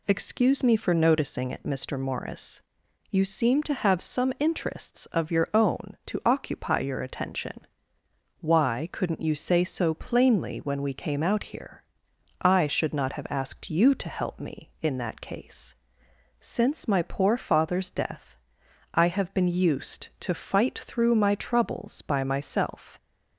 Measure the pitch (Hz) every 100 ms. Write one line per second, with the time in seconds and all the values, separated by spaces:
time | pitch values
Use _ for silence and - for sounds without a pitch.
0 | - 196 - - 247 277 247 220 - 170
1 | 160 156 143 - 127 131 143 139 - 131
2 | 135 127 - - - - _ _ _ _
3 | _ 190 196 - 233 269 302 277 208 185
4 | - - 262 - 311 320 - - - -
5 | - 170 160 165 - 214 202 110 - -
6 | - - - 277 - - - 156 135 131
7 | 127 - - - - - _ _ _ _
8 | _ _ _ _ 156 165 139 117 156 -
9 | 165 156 160 151 - 175 180 - 170 160
10 | - 233 262 208 110 120 139 139 143 135
11 | - 143 165 208 - - - - _ _
12 | _ _ _ _ 180 190 147 - 151 147
13 | 135 - - 139 135 - - 156 254 269
14 | 160 - - - 139 - - _ 156 131
15 | 120 - - - - - - _ _ _
16 | _ _ _ _ - - 240 302 - 196
17 | 165 - 196 240 - 156 160 180 185 -
18 | - - - - _ _ _ _ _ -
19 | 170 196 185 - 180 175 180 135 - -
20 | - _ - 170 - 196 254 - - -
21 | 233 226 202 208 - 240 208 - - -
22 | - 143 135 135 - 214 160 - - -
23 | _ _ _